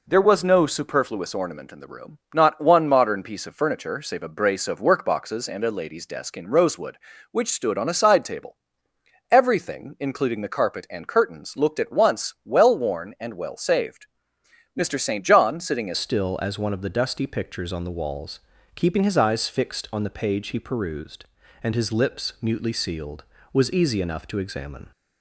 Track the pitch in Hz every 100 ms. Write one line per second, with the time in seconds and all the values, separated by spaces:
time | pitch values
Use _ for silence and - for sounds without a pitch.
0 | - 185 196 196 180 185 151 - 143 143
1 | 123 107 87 101 90 73 67 73 67 60
2 | 64 151 _ 156 156 - 151 170 156 131
3 | 113 101 95 101 85 - 151 - 80 120
4 | - 87 82 78 104 98 - 87 123 180
5 | - 78 - 110 123 98 113 101 80 80
6 | - 64 - - 87 147 170 87 73 -
7 | - - - 220 226 - 113 98 165 175
8 | 214 190 - 85 - _ _ _ _ _
9 | _ _ _ 247 254 214 - 69 127 -
10 | 139 - 135 110 101 - 110 95 - 87
11 | - - - 80 - - 151 143 110 139
12 | 214 113 - _ - 135 233 196 117 85
13 | 90 - 120 90 80 - - 160 - _
14 | - _ _ _ _ _ _ - 175 139
15 | - 107 90 196 113 160 - 127 101 85
16 | - 110 92 92 98 101 104 95 95 104
17 | 123 - 135 123 - - 87 90 87 85
18 | 76 71 - - _ _ _ - 175 196
19 | 202 170 110 110 - - 127 - - 107
20 | 101 - 110 101 - 117 - 123 90 76
21 | - - - _ _ _ 117 117 110 110
22 | 135 - - - 113 113 113 110 - 80
23 | 73 73 _ _ _ 139 131 185 165 107
24 | 85 80 - 104 95 - 71 67 - _
25 | _ _